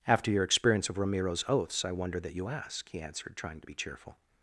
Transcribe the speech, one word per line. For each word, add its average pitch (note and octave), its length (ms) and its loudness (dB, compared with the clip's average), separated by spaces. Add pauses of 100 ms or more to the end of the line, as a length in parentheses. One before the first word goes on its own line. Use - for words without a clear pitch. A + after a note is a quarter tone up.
"After A2+ 240 4
your G2 120 4
experience G#2+ 460 4
of F2+ 80 -4
Ramiro's F#2+ 500 0
oaths A#2+ 380 0
I F#2 60 -4
wonder F2+ 300 -2
that E2+ 120 -8
you F#2 140 -4
ask," - 420 -8
he F#2 100 -8
answered, - 360 -10
trying D#2+ 260 -8
to - 60 -16
be D2 100 -14
cheerful. - 420 -8 (260)